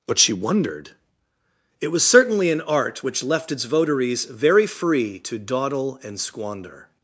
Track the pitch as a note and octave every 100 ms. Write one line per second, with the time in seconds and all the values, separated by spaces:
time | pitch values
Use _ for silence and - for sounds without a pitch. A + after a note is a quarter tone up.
0 | - - - G2 G#2+ G3+ A2+ D2 C#2+ _
1 | _ _ _ _ _ _ _ _ - E3+
2 | - B3 B3 G#3+ F3+ D#3 - D3+ A#2 -
3 | C3+ B2+ B2 D#3 - C#3 A#2 D#3 D#3+ C#3
4 | B2 A#2+ - A2+ D3 G3+ G#3 - F3 D3
5 | A2 F#2+ - A2+ G#2 B2+ C3+ C#3 C3+ B2+
6 | G#2+ G2+ - - G#2 G2+ F2 C#2+ - _